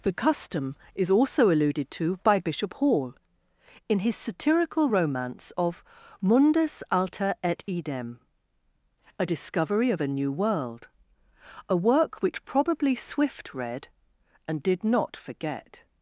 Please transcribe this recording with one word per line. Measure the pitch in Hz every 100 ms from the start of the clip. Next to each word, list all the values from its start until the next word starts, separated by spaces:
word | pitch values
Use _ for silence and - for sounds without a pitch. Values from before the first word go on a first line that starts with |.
The | 202
custom | 180 277 - - - 135 - -
is | - 175
also | 196 262 - 214
alluded | 156 147 147 135
to | - 165 185
by | 220 202
Bishop | 175 147 180
Hall | - 285 190 127 - _ _ _ _ _ - -
in | 202
his | 214
satirical | - - - 294 330 330 320 294
romance | 202 160 131 127 - - -
of | 175 170 _ - - -
"Mundus | 190 240 294 311 320 - -
alter | 185 185 - 196 -
et | 175 170 -
idem," | 175 156 135 117 120 _ _ _ _ _ _ _ _ _ -
"A | 175
Discovery | 165 - 175 160 208 247
of | 175
a | 139
New | 139 139
World," | 143 214 185 123 117 - _ _ _ _ _ - - -
a | 180
work | 202 277 320 -
which | 190 -
probably | - 269 294 320 277
Swift | 247 - - 285 - -
read, | 135 120 127 - _ _ _ _ _ -
and | 156
did | 185 180
not | 214 233 151 -
forget. | - 120 156 127 - - _ _